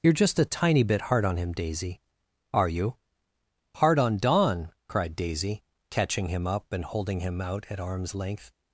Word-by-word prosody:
'You're 165 0 +9
just 185 +1 +4
a 160 - +6
tiny 165 -4 +4
bit 105 -3 +2
hard 125 -5 +2
on 90 -2 0
him, 85 0 -3
Daisy, 85 +1 -5 0.5
are - - +4
you?' 90 +9 -2 0.8
'Hard 155 -1 +6
on 115 -6 +3
Don!' 95 - +3 0.2
cried 85 -2 -2
Daisy, 90 +5 -3 0.3
catching 95 -3 0
him 90 0 -3
up 100 +2 -3
and 90 -3 -3
holding 100 -4 -3
him 90 +1 -4
out 95 +3 -5
at 100 -2 -7
arm's 90 +1 -5
length. 100 +1 -7
95 Hz, 180 wpm, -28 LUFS, 90-110 Hz, 0.8 s, You're